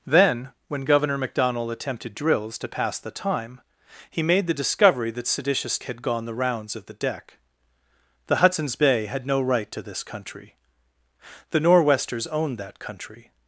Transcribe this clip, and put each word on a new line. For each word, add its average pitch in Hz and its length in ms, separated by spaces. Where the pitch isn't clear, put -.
Then, 135 460
when 139 160
Governor 143 340
MacDonell 123 540
attempted 117 420
drills 113 440
to - 100
pass 113 300
the - 120
time, 127 500
he - 120
made 175 240
the 165 80
discovery 135 560
that 117 160
seditious 131 560
had 117 180
gone 117 240
the 113 100
rounds 120 400
of 104 120
the 110 60
deck. 107 440
"The 139 100
Hudson's 151 380
Bay 127 300
had 123 220
no 135 140
right 127 300
to 110 100
this 98 220
country." 104 520
"The 156 100
Nor'westers 147 680
owned 156 300
that 98 220
country." 107 520